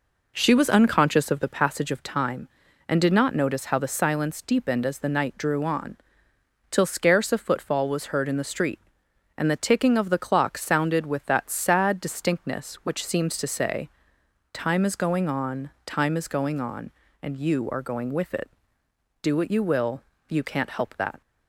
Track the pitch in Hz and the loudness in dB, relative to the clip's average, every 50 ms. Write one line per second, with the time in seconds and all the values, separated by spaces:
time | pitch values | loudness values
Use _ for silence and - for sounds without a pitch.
0 | _ _ _ _ _ _ _ - - - 247 247 294 - - 208 226 220 - - | _ _ _ _ _ _ _ 0 4 6 6 6 6 6 6 6 6 6 6 4
1 | 151 151 - 156 - - 156 139 - 131 - - 147 143 - - 147 - 139 - | 4 6 4 2 2 2 -2 -2 -2 -6 0 0 0 0 0 -4 -4 -4 -4 -6
2 | _ - - 143 135 123 127 127 - - _ _ _ _ _ _ _ - 160 165 | _ -6 -4 -2 -2 -2 -4 -8 -14 -16 _ _ _ _ _ _ _ 0 2 4
3 | 170 175 180 208 254 269 - 151 139 135 135 127 - - 139 131 139 131 - - | 4 4 4 4 4 2 2 0 0 0 0 -4 -2 -2 -2 -2 0 -4 -2 0
4 | 180 151 151 151 151 151 - - _ - 247 262 - - 123 123 120 131 139 - | 0 0 0 0 -2 -4 -6 -8 _ 0 0 0 0 0 -2 0 -2 -2 -4 -4
5 | - 143 143 143 143 131 - - - 151 147 143 147 165 151 - - - - _ | -4 -2 0 0 -2 -2 -4 -4 -2 -2 -2 0 -2 -2 -4 -4 -6 -10 -16 _
6 | _ _ _ _ _ _ _ _ _ _ _ _ _ _ - - 190 - - - | _ _ _ _ _ _ _ _ _ _ _ _ _ _ 2 2 2 2 0 0
7 | - 170 175 202 220 - 233 220 - - - - - - 147 139 135 139 143 147 | 4 4 4 4 4 0 -2 -2 0 -2 -2 -2 0 -2 0 0 0 0 -2 -4
8 | - - - 143 135 143 139 139 139 - - - 180 143 - _ _ _ _ _ | -4 -2 -2 -2 0 0 -2 -4 -4 -6 -4 -4 -2 -4 -4 _ _ _ _ _
9 | _ _ _ _ _ _ _ - 160 156 151 - - - 233 226 - 254 240 226 | _ _ _ _ _ _ _ -2 0 0 0 0 2 2 2 4 4 4 4 2
10 | 208 185 180 175 - - 202 175 135 - - - - - 170 156 160 160 165 160 | 2 0 0 -2 0 2 2 2 2 2 -2 -10 0 2 2 2 4 2 0 0
11 | 156 147 143 143 _ - 135 - - - - - - - 175 185 196 202 202 185 | 0 -2 -6 -4 _ 0 0 0 0 -2 -6 -2 2 2 4 4 4 2 0 -2
12 | - 170 - - - 180 180 - _ - - - - - - - _ 175 160 - | -4 -8 -8 -2 -2 -2 -2 0 _ -8 -8 -8 -10 -12 -16 -8 _ -6 -6 -6
13 | - - - 170 165 165 - - - 139 - - 123 - - - 151 - _ _ | -6 -2 -2 0 0 0 -2 -4 -6 -6 -4 -2 -2 -2 -2 -6 -8 -10 _ _
14 | _ _ _ _ _ _ _ _ _ _ - - - 165 170 180 196 202 190 - | _ _ _ _ _ _ _ _ _ _ -16 -6 -2 0 2 2 2 0 0 -2
15 | 185 170 175 185 185 160 135 135 135 131 131 135 135 147 _ _ _ - - - | -2 0 0 0 0 0 -2 -2 -2 -4 -4 -6 -8 -10 _ _ _ -8 -2 0
16 | 147 147 160 165 160 - - 139 139 143 151 143 127 120 - 110 117 - _ _ | 0 2 0 -2 -4 -2 -2 -2 -2 -2 -2 -2 -4 -6 -6 -10 -12 -14 _ _
17 | _ _ _ _ - 143 139 135 143 165 156 135 117 - - 131 131 - 123 120 | _ _ _ _ -8 -8 -8 -4 -2 0 0 0 -2 -4 -6 -6 -6 -6 -6 -4
18 | 120 123 135 165 180 - - - - _ _ _ _ _ _ _ _ _ _ _ | -4 -4 -4 -4 -4 -4 -6 -8 -8 _ _ _ _ _ _ _ _ _ _ _
19 | _ _ _ _ - 156 147 156 170 - 202 220 214 180 147 127 120 117 127 127 | _ _ _ _ -2 0 0 0 0 0 0 0 2 2 2 2 0 -2 -4 -6
20 | _ _ _ _ _ _ 160 151 139 - - 139 127 - - - 123 _ - - | _ _ _ _ _ _ -4 -4 -4 -2 -2 -4 -4 -2 -2 -6 -6 _ -4 -6
21 | 101 - - - _ _ _ _ _ | -6 -6 -6 -12 _ _ _ _ _